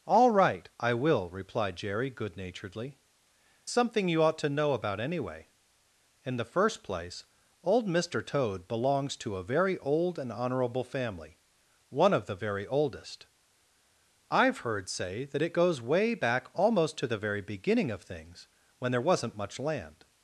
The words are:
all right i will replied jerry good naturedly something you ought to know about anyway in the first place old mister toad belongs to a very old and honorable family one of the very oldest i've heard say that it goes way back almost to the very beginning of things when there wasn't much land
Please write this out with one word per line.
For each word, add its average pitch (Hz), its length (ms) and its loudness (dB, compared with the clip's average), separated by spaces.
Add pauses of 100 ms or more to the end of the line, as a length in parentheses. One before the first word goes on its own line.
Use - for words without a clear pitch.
all 226 260 6
right 160 360 4 (120)
i 120 160 2
will 117 340 2
replied 95 460 -4
jerry 110 340 -4
good 110 260 -6
naturedly 98 640 -10 (720)
something 220 400 0
you 160 120 4
ought 156 180 4
to 151 100 0
know 147 240 2
about 104 260 -2
anyway 113 480 -6 (800)
in 127 100 -4
the 117 140 -4
first 208 340 0
place 90 400 -6 (400)
old 214 240 2
mister 165 340 0
toad 104 460 -2
belongs 139 480 0
to 104 200 -6
a 92 80 -6
very 165 340 0
old 165 400 0
and 123 160 -6
honorable 123 500 0
family 98 560 -8 (480)
one 180 240 4
of 135 140 0
the 107 100 -4
very 101 320 -4
oldest 127 580 -4 (1040)
i've 247 380 2
heard 101 220 -4
say 101 340 -6
that 143 180 -4
it 170 120 -2
goes 175 260 2
way 180 340 0
back 127 380 0
almost 180 460 2
to 131 100 -2
the 113 100 0
very 104 220 -2
beginning 131 500 0
of 101 120 -6
things 85 460 -16 (320)
when 127 120 0
there 123 160 2
wasn't 156 280 2
much 101 220 -6
land 123 460 -6 (200)